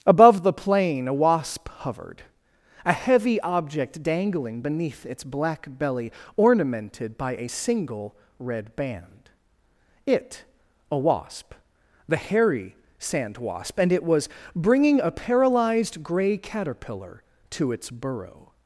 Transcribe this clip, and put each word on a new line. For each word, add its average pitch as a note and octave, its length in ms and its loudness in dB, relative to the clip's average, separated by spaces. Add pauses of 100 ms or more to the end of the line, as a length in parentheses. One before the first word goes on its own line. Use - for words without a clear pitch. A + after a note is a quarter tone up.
Above G3+ 380 10
the F#3 100 2
plain F3+ 540 0
a C3 60 -2
wasp D#3 560 0
hovered, - 540 -12 (640)
a F3 80 2
heavy A#3+ 480 2
object D#3 600 -4
dangling D#3+ 600 -2
beneath D3 460 -4
its A#2 180 -12
black D3 460 -6
belly, C3 420 -4 (260)
ornamented B2+ 800 2
by B2+ 180 -4
a A#2+ 140 -8
single B2+ 680 -6 (220)
red A2+ 380 -8
band. G#2+ 540 -10 (760)
It - 380 -2 (480)
a D3 60 -2
wasp C3 560 -2 (540)
the D3+ 80 0
hairy E3 600 -2 (200)
sand A#2 400 -6
wasp F#2+ 400 -8
and F3+ 140 4
it F3+ 120 2
was D#3+ 240 2 (280)
bringing C4 440 4
a - 120 0
paralyzed A#3 880 0
gray F#3+ 360 0
caterpillar A#2 840 -10 (280)
to C3 220 -2
its - 180 -8
burrow. A#2+ 640 -10 (120)